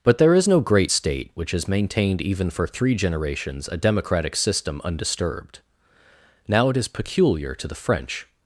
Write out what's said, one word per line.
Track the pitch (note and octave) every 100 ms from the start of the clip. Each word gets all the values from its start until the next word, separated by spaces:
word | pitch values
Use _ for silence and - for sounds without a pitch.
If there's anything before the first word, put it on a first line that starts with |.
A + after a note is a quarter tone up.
But | - -
there | D#3+
is | F3+ F#3+
no | F3+
great | A2+ G2+ F2+
State | - - C#2 -
which | - E2
has | F2+ E2
maintained | G2 G2+ - G2 F#2
even | F#2+ F#2+ F2+
for | - F2
three | - B2+
generations | A2+ F#2+ D#2+ D2+ C#2+ - C#2 -
a | E2+
democratic | G#2+ G#2 - F2 D2
system | - - G2 - D2
undisturbed. | - E2 - - F2 - - - _ _ _ _ _ _ _ _ -
Now | G#2 C3
it | B2+
is | A2+
peculiar | - - - F3 D#2+ C#2
to | - -
the |
French | - - F2 C2+ - - _